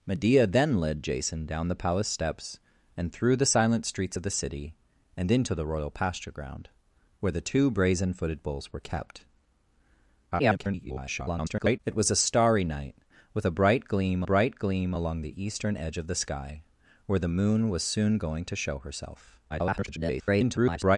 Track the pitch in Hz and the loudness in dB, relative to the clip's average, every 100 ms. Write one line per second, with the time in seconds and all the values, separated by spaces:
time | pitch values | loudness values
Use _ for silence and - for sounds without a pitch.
0 | - 95 104 135 110 110 156 107 80 76 | -4 0 4 6 6 4 4 2 0 -2
1 | 76 65 - 80 76 80 87 90 90 90 | -2 -4 -4 -6 -4 -4 -2 -2 0 0
2 | 107 - 80 76 - - _ _ _ - | -2 -2 -4 -4 -12 -16 _ _ _ -8
3 | 87 - 117 127 135 120 113 113 - - | -8 0 2 2 4 4 4 2 -2 -6
4 | 92 - 95 - - 71 73 - _ _ | -4 -4 -4 -4 -6 -6 -10 -14 _ _
5 | _ - 90 123 127 80 78 78 73 - | _ -4 2 2 2 -2 -2 -2 -4 -2
6 | 95 87 - - 69 73 - _ _ _ | -4 -4 -12 -12 -12 -14 -16 _ _ _
7 | _ _ 98 82 - 135 139 98 92 92 | _ _ -2 -2 0 2 2 4 2 4
8 | 92 90 82 76 - 69 - 80 - - | 0 0 -4 -4 -6 -6 -8 -12 -6 -6
9 | - - _ _ _ _ _ _ _ _ | -8 -16 _ _ _ _ _ _ _ _
10 | _ _ _ 90 - 95 98 92 - 64 | _ _ _ 2 2 2 -2 -6 -6 -10
11 | 67 - 67 85 78 104 101 123 - 104 | -8 -6 -4 -2 -2 0 0 0 -2 0
12 | 101 101 - 123 117 107 87 71 69 - | 2 2 2 4 4 4 2 -4 -8 -12
13 | _ - _ 107 101 80 98 113 - 101 | _ -20 _ -2 -2 4 4 4 2 0
14 | 95 90 90 98 117 - 101 95 90 85 | 2 0 2 4 2 0 -2 0 0 -2
15 | 82 82 76 85 98 - 107 104 80 85 | -2 -4 -6 -6 -8 -4 -4 -2 -4 -6
16 | 82 90 - 69 69 78 _ _ _ _ | -4 -6 -4 -6 -8 -12 _ _ _ _
17 | - 95 85 87 101 110 113 85 - - | -2 0 2 2 2 2 2 0 -2 0
18 | 107 107 80 80 87 98 - 71 71 - | 2 2 0 -4 -6 -6 -4 -6 -8 -12
19 | - - - _ _ 82 87 92 - 82 | -12 -16 -20 _ _ -2 -2 0 -4 -4
20 | 80 65 - 101 120 123 123 - 95 | -2 -2 2 2 2 2 0 2 4